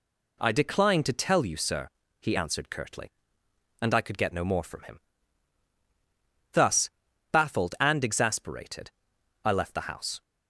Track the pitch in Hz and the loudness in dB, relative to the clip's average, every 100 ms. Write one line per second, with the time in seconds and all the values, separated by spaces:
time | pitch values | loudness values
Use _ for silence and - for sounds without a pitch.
0 | _ _ _ _ 113 110 143 - 208 180 | _ _ _ _ 2 2 2 4 4 4
1 | 139 127 - 190 107 78 - 76 65 _ | 2 -2 2 2 2 -4 -4 -4 -6 _
2 | _ _ - 95 78 - 76 - - - | _ _ -2 0 0 -4 -6 -10 -10 -12
3 | - _ _ _ _ _ _ _ 113 117 | -16 _ _ _ _ _ _ _ 0 0
4 | - 104 98 87 90 92 - - - - | 0 -2 -2 -2 0 0 -2 -14 -16 -20
5 | _ _ _ _ _ _ _ _ _ _ | _ _ _ _ _ _ _ _ _ _
6 | _ _ _ _ _ - 117 - - _ | _ _ _ _ _ 2 4 2 -2 _
7 | _ _ _ 160 156 - 87 - 139 151 | _ _ _ 2 2 -2 -2 0 0 2
8 | 123 - 117 - - 62 - - - _ | 0 0 0 -2 -8 -12 -12 -14 -14 _
9 | _ _ _ _ 107 95 87 - 82 80 | _ _ _ _ -2 0 -2 -6 -8 -10
10 | - - _ _ | -10 -10 _ _